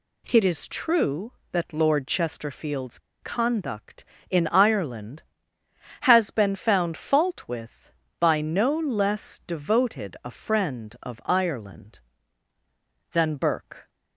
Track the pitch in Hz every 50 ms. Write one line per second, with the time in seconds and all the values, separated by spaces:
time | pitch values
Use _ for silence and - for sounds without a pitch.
0 | _ _ _ _ _ - - 226 190 185 165 - - - - - - - 339 349
1 | 240 147 139 156 208 240 _ _ _ _ - 175 170 - - 151 160 156 151 147
2 | 135 - - - 170 156 - - - 147 - - - 147 147 139 131 123 - -
3 | _ _ _ _ _ - - - 233 240 240 214 - 139 110 104 _ - - -
4 | - _ - - _ _ - 180 165 - - 185 202 220 220 208 170 131 123 110
5 | 104 107 135 156 _ _ _ _ _ _ _ _ _ _ _ _ _ - - -
6 | - 262 240 233 208 - _ - 208 196 196 - - 226 202 185 175 170 160 -
7 | - - 277 285 349 370 - - - - 123 117 113 - _ _ _ - _ _
8 | _ _ _ _ 175 165 156 151 151 156 160 190 226 269 302 320 320 294 240 202
9 | 196 202 214 208 - - - - _ - 175 151 147 160 214 233 262 233 - 143
10 | 107 98 82 - - 131 - - - - 220 214 196 151 131 120 110 104 - -
11 | - 127 117 - - - 180 190 185 175 147 117 101 98 - 85 101 107 - -
12 | _ _ _ _ _ _ _ _ _ _ _ _ _ _ _ _ _ _ _ _
13 | _ _ - 170 160 156 151 135 - 151 127 - _ _ - - - _ _ _
14 | _ _ _